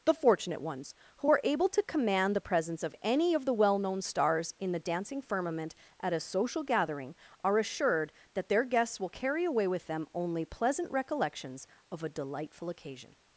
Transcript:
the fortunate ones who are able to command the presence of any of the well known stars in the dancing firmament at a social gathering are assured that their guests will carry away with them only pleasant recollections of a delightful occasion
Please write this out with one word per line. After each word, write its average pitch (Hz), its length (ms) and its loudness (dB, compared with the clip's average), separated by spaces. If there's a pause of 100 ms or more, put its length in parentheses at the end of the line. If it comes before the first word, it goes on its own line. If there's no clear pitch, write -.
the 311 100 6
fortunate 190 460 4
ones 143 340 -8 (220)
who 285 140 4
are - 140 6
able 294 260 2
to 403 140 2
command 202 500 2
the 196 80 0
presence 165 420 -2
of 160 200 -6
any 320 320 2
of 269 100 0
the 262 80 2
well 202 260 4
known 190 220 -2
stars 160 560 0
in 190 140 -4
the 175 80 -2
dancing 185 420 -4
firmament 165 540 -4 (240)
at 180 140 -2
a 160 80 -2
social 240 420 -2
gathering 156 520 -2 (280)
are 202 160 4
assured 202 540 0 (200)
that 185 140 -4
their 240 160 4
guests 233 380 0
will 185 100 -4
carry 294 340 -2
away 233 220 2
with 180 220 -2
them 156 260 -4
only 170 320 -2
pleasant 277 460 -2
recollections 180 760 -4 (240)
of 165 140 -8
a 156 60 -4
delightful 147 600 -8
occasion 135 480 -14 (180)